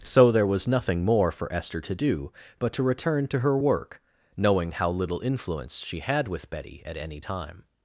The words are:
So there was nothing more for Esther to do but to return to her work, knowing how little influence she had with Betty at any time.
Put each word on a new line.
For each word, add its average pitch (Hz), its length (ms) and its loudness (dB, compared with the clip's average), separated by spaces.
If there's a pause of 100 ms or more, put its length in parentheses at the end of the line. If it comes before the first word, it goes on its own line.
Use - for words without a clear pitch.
So 123 280 8
there 110 160 4
was 98 200 2
nothing 98 360 0
more 98 280 4
for - 200 -8
Esther 85 300 -4
to 95 140 -6
do 90 380 -2 (260)
but 120 160 -2
to 131 100 -2
return 139 440 0
to 131 120 -2
her 139 180 2
work, 135 460 0 (340)
knowing 98 360 2
how 87 180 0
little 87 320 -2
influence 92 580 -4
she - 200 -8
had 135 280 -2
with 87 220 -8
Betty 73 360 -12
at 80 120 -10
any 73 240 -10
time. 90 460 -10 (180)